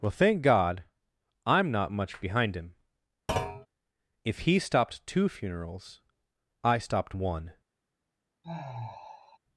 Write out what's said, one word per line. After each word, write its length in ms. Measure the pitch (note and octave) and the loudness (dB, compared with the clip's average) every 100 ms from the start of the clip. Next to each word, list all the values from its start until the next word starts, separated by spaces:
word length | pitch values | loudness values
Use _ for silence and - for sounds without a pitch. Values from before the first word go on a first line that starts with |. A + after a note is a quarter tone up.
"Well, 100 | G#2 | -2
thank 300 | - F#3+ G#3 | 4 4 6
God, 420 | C3+ A2 F2 F2+ - _ _ _ _ _ | 6 6 4 0 -10 _ _ _ _ _
I'm 260 | A#2 E3 F#3 | 2 2 4
not 200 | G#2+ F#2+ | 0 0
much 280 | G2+ F#2+ - | -2 -4 -4
behind 380 | F#2+ A2+ A2+ F2+ | -2 0 0 -2
him. 160 | F2 _ _ _ _ _ - - - - - _ _ _ _ _ | -10 _ _ _ _ _ -4 -4 -4 -10 -20 _ _ _ _ _
If 180 | A2+ - | -6 -2
he 180 | - F#3 | 2 2
stopped 460 | - C3+ - - | 2 0 0 -6
two 220 | - F#3 G3 | -4 0 0
funerals, 760 | - G2 F2 E2+ F2+ - - _ _ _ _ _ _ | -2 -8 -8 -8 -12 -16 -20 _ _ _ _ _ _
I 160 | A#2 A#2+ | 0 0
stopped 360 | - G#2 - | 0 -2 -2
one." 400 | G2 F#2 E2 E2 - _ _ _ _ _ _ _ _ E3 E3 C#3 A#2+ A2+ - - - - _ _ | -4 -4 -4 -8 -18 _ _ _ _ _ _ _ _ -14 -12 -10 -10 -10 -14 -18 -20 -20 _ _